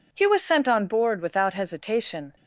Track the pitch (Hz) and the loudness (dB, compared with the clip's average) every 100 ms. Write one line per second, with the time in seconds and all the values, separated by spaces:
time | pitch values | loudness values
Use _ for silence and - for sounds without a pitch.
0 | _ - 403 403 - 311 262 226 190 220 | _ 0 2 4 4 2 2 0 0 0
1 | 233 202 165 196 196 185 190 160 - 226 | 0 0 -2 0 0 -2 -6 -6 -4 -4
2 | - 165 143 _ | -4 -10 -12 _